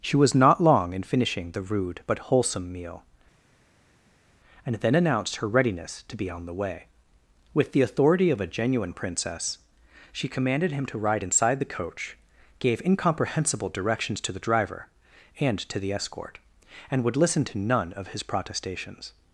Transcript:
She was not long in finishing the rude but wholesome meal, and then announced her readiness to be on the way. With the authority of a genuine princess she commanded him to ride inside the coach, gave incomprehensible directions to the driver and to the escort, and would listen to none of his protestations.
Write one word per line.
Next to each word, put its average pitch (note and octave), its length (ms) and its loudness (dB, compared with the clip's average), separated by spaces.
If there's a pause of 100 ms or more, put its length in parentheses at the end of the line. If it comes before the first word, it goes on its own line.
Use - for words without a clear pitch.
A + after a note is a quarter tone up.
She - 160 0
was C#3+ 180 6
not C3+ 260 8
long A2+ 320 6
in F#2+ 100 -8
finishing G2+ 480 -2
the G2+ 100 -6
rude F#2 460 -4
but - 200 -2
wholesome G2 440 2
meal, F2 340 -12 (1600)
and B2 100 -2
then A#2 200 2
announced C#3+ 400 2
her A2+ 120 -4
readiness G#2 600 0
to - 80 -10
be G#2 120 -4
on F2 180 -8
the E2+ 80 -10
way. F#2 340 -6 (680)
With D3 180 2
the C#3 100 4
authority D#3+ 500 4
of G#2 80 0
a F#2 80 -2
genuine A2+ 460 -2
princess - 680 -6 (520)
she - 160 -6
commanded C3+ 440 0
him C#3 160 -4
to A#2 100 -8
ride G#2 260 0
inside A2+ 400 2
the - 120 -4
coach, - 460 -8 (400)
gave A#2 260 0
incomprehensible D#3 840 0
directions G2+ 520 -2
to - 120 -6
the F#2+ 80 -8
driver - 480 0 (520)
and A#2+ 200 0
to - 180 -8
the G2 140 -4
escort, - 480 -8 (500)
and C3 140 0
would A#2+ 120 2
listen D#3 300 4
to - 120 -8
none G2+ 360 0
of F#2+ 140 -12
his - 140 -8
protestations. - 920 -8 (200)